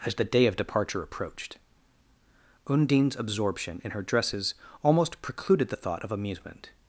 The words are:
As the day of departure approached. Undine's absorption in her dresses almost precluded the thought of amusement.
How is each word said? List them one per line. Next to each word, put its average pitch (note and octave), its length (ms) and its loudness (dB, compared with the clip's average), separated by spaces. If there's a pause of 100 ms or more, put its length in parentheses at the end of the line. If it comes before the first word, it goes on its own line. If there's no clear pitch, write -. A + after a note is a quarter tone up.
As A2+ 120 -4
the A#2 100 -2
day B2 220 4
of G2 100 2
departure G2+ 480 -2
approached. - 540 -10 (1080)
Undine's C#3 500 4
absorption G#2 640 -4
in G#2 80 -8
her G#2 100 -6
dresses G#2 520 -2 (280)
almost D#3+ 380 4
precluded - 480 2
the G#2 80 -4
thought F2 300 -6
of G#2 60 -8
amusement. G2+ 600 -8 (160)